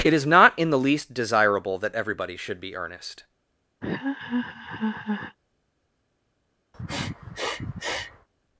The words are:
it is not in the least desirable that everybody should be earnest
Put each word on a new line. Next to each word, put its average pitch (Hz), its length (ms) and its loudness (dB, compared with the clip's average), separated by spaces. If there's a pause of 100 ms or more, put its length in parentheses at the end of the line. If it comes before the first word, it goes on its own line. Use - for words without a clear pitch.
it 160 100 6
is 147 120 2
not 175 320 8
in 165 140 2
the 139 80 4
least 139 340 0
desirable 104 640 2
that 101 160 -4
everybody 101 420 -4
should 92 240 -8
be 95 160 -10
earnest 87 500 -12 (4000)